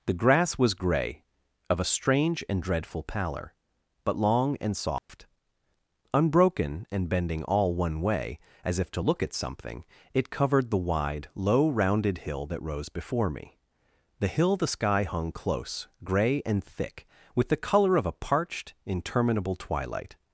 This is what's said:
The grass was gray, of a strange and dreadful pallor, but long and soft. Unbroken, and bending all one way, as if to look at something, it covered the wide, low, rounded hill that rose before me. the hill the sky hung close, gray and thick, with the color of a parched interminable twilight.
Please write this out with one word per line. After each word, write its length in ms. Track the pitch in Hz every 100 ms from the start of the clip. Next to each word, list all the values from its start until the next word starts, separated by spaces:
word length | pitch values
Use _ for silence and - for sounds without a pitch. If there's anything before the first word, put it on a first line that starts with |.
| -
The 60 |
grass 440 | 87 117 147 175 -
was 160 | 123
gray, 480 | - 92 76 60 - _ _ _ _ _
of 100 | 87
a 60 |
strange 580 | 90 - - 135 160 165 -
and 140 | 95
dreadful 400 | 92 82 - -
pallor, 500 | - 107 87 69 - _ _ _ _ _
but 120 | 107
long 420 | 95 104 120 135 143
and 160 | 107
soft. 520 | 98 - 69 _ - - _ _ _ _ _ _ _ _
Unbroken, 760 | 135 160 160 185 - 76 78 110
and 180 | 98 85
bending 360 | 90 87 80
all 320 | 71 101 95
one 260 | 87 85 78
way, 380 | 92 95 57 - _ -
as 140 | - 90
if 100 | 90
to 100 | -
look 220 | 101 175
at 120 | -
something, 500 | - 64 67 58 58 - - _
it 160 | 131 127
covered 400 | - 139 139 120
the 80 | 104
wide, 500 | 87 80 73 76 - -
low, 340 | 95 123 156
rounded 500 | 117 95 107 104 90
hill 260 | - 71 73
that 160 | 82
rose 260 | 78 73 76
before 420 | 85 - 123 98
me. 280 | 69 - _ _ _ _ _ _ _
the 80 | 98
hill 280 | - 175 196
the 120 | 156
sky 360 | - 104 101
hung 300 | 104 87 82
close, 540 | - 101 69 60 - - _
gray 400 | 92 95 113 143 -
and 180 | 101
thick, 420 | - - - - _ _ - -
with 140 | 127
the 140 | -
color 340 | - 208 196 175
of 80 | 90
a 60 |
parched 600 | - - 147 170 - - _ -
interminable 680 | 90 - 123 120 110 95 92
twilight. 600 | - 73 64 50 50 - _